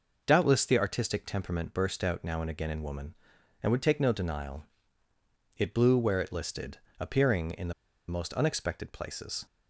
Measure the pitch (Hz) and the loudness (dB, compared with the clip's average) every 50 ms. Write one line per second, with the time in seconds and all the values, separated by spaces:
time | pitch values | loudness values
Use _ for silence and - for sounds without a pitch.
0 | _ _ _ _ _ - 143 175 175 131 135 123 - - 127 113 104 101 - - | _ _ _ _ _ 6 6 6 8 6 4 4 4 4 4 4 4 2 0 -2
1 | 110 - - 101 - - - 98 - - 92 85 82 82 _ 92 95 92 - - | -2 -2 -2 -4 -4 -2 -4 -4 -2 -2 -2 -2 -2 -2 _ 0 0 0 0 -2
2 | - 92 85 - - 85 82 82 82 80 80 - 80 78 78 78 76 73 69 69 | -2 -2 -2 -2 -4 -4 -4 -2 -2 -4 -4 -4 -4 -4 -2 -4 -4 -6 -6 -6
3 | 69 76 - _ _ _ _ _ _ _ _ _ - 107 117 127 - 156 151 - | -8 -10 -12 _ _ _ _ _ _ _ _ _ 0 0 0 2 2 2 2 4
4 | 139 127 110 - 90 85 78 73 71 69 69 73 - _ _ _ _ _ _ _ | 2 2 2 0 -2 -4 -4 -6 -6 -8 -10 -12 -14 _ _ _ _ _ _ _
5 | _ _ _ _ _ _ _ _ _ _ _ - 104 95 _ 117 120 123 127 123 | _ _ _ _ _ _ _ _ _ _ _ -4 -4 -2 _ 4 4 6 6 4
6 | 113 107 95 92 85 - 87 85 78 - - - - 67 - - _ _ _ - | 2 2 0 0 -2 -2 -4 -6 -6 -6 -8 -8 -10 -10 -12 -16 _ _ _ -10
7 | - - - 135 139 135 107 87 80 82 87 - 92 85 85 _ _ _ _ _ | -10 -2 2 2 4 4 2 2 0 -4 -6 -6 -6 -6 -6 _ _ _ _ _
8 | _ - 87 87 85 - - - 143 160 - - - 87 87 - - - - - | _ -6 -4 -4 -4 -4 -2 0 0 0 0 -2 -4 -4 -4 -4 -10 -12 -10 -12
9 | - - - - - - - - - _ _ _ _ | -12 -10 -10 -12 -12 -10 -10 -10 -12 _ _ _ _